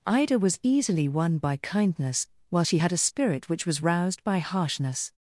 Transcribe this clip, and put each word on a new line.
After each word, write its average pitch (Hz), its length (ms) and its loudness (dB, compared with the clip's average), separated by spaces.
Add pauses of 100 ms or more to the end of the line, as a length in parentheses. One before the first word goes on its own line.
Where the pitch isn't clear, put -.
Ida 262 320 2
was 185 240 2
easily 247 440 2
won 160 300 0
by 143 240 -2
kindness, 170 640 0 (240)
while 175 140 2
she 165 180 2
had 170 160 2
a 175 60 -2
spirit 202 500 0
which 165 160 -4
was 151 160 -2
roused 175 460 -2
by 196 160 0
harshness. 147 720 -4 (200)